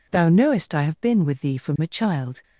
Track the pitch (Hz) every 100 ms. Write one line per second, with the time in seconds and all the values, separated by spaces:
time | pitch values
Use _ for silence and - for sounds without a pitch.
0 | _ 180 170 180 285 226 - 151 147 160
1 | 240 226 147 139 143 131 - 143 165 -
2 | 220 151 127 127 _